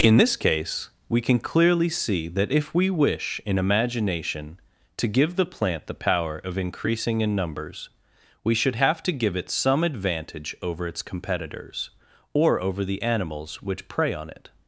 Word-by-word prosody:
In 110 0 +9
this 240 - +7
case 80 +1 0 0.2
we 120 - +3
can 120 +1 +3
clearly 170 +6 +4
see 95 - -1
that 100 +8 0
if 150 0 +1
we 180 +3 +4
wish 155 -7 +1
in 95 -2 +1
imagination 95 -7 0 0.4
to 120 - 0
give 145 +10 +3
the 185 - +3
plant 90 - -3
the - - -5
power 80 -3 0
of 95 +2 -7
increasing 110 +5 -1
in 105 -2 +1
numbers, 80 -5 -5 0.5
we 115 +2 +2
should 120 +1 +2
have 155 +6 +3
to 180 - +1
give 115 - -1
it 90 - -4
some 135 +4 +3
advantage 90 - -3
over 85 0 -4
its 85 +1 -5
competitors, 90 -4 -5 0.4
or - - +4
over 95 +1 -2
the 95 +2 -3
animals 80 -10 -2
which - - -6
prey - - +1
on 75 +1 -8
it. - - -17
100 Hz, 170 wpm, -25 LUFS, 85-130 Hz, 0.5 s, In